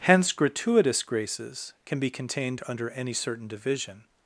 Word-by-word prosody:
Hence 185 Hz, 0 st, +8 dB
gratuitous 215 Hz, +8 st, +4 dB
graces 110 Hz, -4 st, -5 dB
can 150 Hz, -, -3 dB
be 135 Hz, -1 st, 0 dB
contained 125 Hz, 0 st, -4 dB
under 120 Hz, -2 st, -4 dB
any 125 Hz, 0 st, -6 dB
certain 115 Hz, -1 st, -3 dB
division. 110 Hz, -1 st, -4 dB
125 Hz, 140 wpm, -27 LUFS, 115-145 Hz, -, Hence